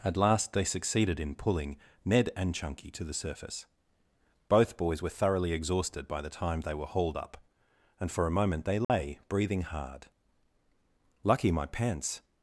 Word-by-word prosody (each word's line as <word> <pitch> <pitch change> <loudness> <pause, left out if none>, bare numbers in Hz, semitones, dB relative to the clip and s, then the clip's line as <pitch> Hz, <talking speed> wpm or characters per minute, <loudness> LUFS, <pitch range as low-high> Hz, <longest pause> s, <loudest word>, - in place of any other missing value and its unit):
At 95 -2 -1
last 105 +1 +5
they 100 - +3
succeeded 95 -1 +2
in 75 -3 -5
pulling 75 -9 -2 0.3
Ned 120 +5 +5
and 90 -3 -1
Chunky 75 -6 -7
to - - -8
the - - -8
surface. - - -6 0.8
Both 115 +3 +6
boys 85 -3 -1
were 90 -2 -4
thoroughly 95 -3 +2
exhausted 85 +2 -1
by 75 0 -4
the 75 - -9
time 85 -2 -2
they 75 -2 -4
were 75 - -5
hauled 85 -4 -1
up, - - -8 0.6
and - - -3
for 85 -2 +1
a 80 - 0
moment 90 -6 +2
they 100 +2 +1
lay 115 - 0
breathing 100 -1 +1
hard. 70 -6 -9 1.2
"Lucky - - +5
my 80 -4 0
pants 115 - -2
90 Hz, 170 wpm, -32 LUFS, 80-100 Hz, 1.2 s, Both